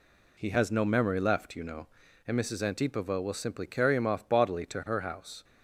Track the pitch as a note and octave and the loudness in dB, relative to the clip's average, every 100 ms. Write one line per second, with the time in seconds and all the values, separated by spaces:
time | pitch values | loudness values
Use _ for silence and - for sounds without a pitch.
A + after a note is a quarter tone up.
0 | _ _ _ _ G#2+ A#2 G2+ A2 G#2 A2+ | _ _ _ _ 0 2 2 2 4 4
1 | G#2+ F#2 G2 G2+ - - E2 D#2 D#2+ - | 2 2 2 2 -2 -10 -8 -10 -14 -20
2 | - _ - A#2+ A2+ G#2 G#2 G2 C#3 A#2 | -20 _ -2 -2 -2 -2 -2 0 -2 -2
3 | F#2 F#2+ F#2+ F#2+ - G#2 F#2 - C3 C3 | -2 -2 -2 -4 -6 -6 -8 0 2 2
4 | A2+ G2+ - A#2 A2+ E2+ - G2 - A2 | 2 -2 2 4 4 0 -4 -8 -4 -4
5 | F#2 D#2+ - - - _ | -4 -10 -12 -18 -18 _